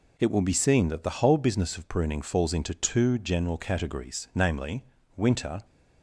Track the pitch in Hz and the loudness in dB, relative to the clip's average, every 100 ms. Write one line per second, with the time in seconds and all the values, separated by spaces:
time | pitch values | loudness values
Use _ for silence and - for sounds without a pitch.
0 | _ _ 117 104 92 87 - 135 85 80 | _ _ 2 2 2 2 4 4 2 0
1 | - - 123 156 131 107 85 - - 92 | -6 2 4 4 2 0 -4 -4 -6 -2
2 | 78 76 - 92 82 82 - - - 120 | -2 -2 -2 0 2 0 -4 -4 0 2
3 | 123 120 90 87 87 80 - 90 80 71 | 2 0 0 0 0 -4 -4 -4 -2 -6
4 | 62 - - 90 90 73 69 120 - _ | -10 -12 -6 0 0 0 -6 -8 -12 _
5 | _ - 113 120 - 87 - _ _ _ | _ -2 0 2 -2 -10 -12 _ _ _